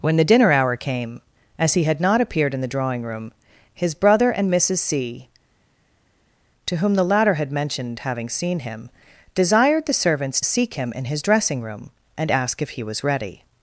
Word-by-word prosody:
When 160 +1 +1
the 160 0 +4
dinner 225 +2 +6
hour 130 -3 +3
came, 125 -2 -6 0.4
as 160 -2 +3
he 180 - +3
had 155 +1 -1
not 205 +6 +3
appeared 155 - -1
in 130 - -5
the 130 - -3
drawing 130 -2 -4
room, 110 0 -9 0.4
his 175 -2 -3
brother 215 +9 +4
and 200 -4 -1
Missus 180 0 +2
C, 125 -4 -4 1.4
to 175 - -2
whom 200 +3 +1
the 185 -2 +2
latter 205 0 +3
had 150 -2 -4
mentioned 135 -5 -5
having 120 -3 -6
seen 175 +8 -3
him, 115 -1 -11 0.5
desired 245 - +4
the 280 - -1
servants 145 - +1
seek 245 -2 0
him 125 -5 -5
in 130 +2 -7
his 150 +4 -4
dressing 210 - +2
room, 110 -2 -12 0.3
and 155 +1 -3
ask 130 +2 -1
if 150 - -4
he 120 - -9
was 110 +3 -6
ready. 110 -11 -3
150 Hz, 190 wpm, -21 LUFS, 125-185 Hz, 1.4 s, dinner